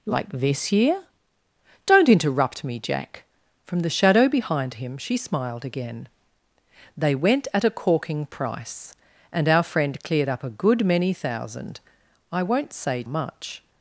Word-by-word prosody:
"Like 215 - -2
this 140 +5 -1
year?" 280 - +3 0.8
"Don't 390 -6 +8
interrupt 145 - +3
me, 120 -4 -6
Jack!" 70 - -6 0.4
From 175 0 -2
the 170 - -1
shadow 195 - +6
behind 145 - -2
him 130 +1 -8
she 190 - -4
smiled 125 - -5
again. 125 -4 -9 0.9
"They 150 -2 +1
went 210 - +2
at 200 - +1
a 230 - +5
corking 165 -7 -1
price, - - -9 0.4
and 160 -2 -1
our 160 +1 +6
friend 155 -5 -2
cleared 150 -4 0
up 130 -1 -4
a 130 - -6
good 220 - +2
many 180 0 +2
thousand 115 -9 -8 0.5
I 180 +1 -1
won't 245 +10 -2
say 125 -1 -4
much. 155 +3 -7
160 Hz, 150 wpm, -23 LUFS, 130-200 Hz, 0.9 s, Don't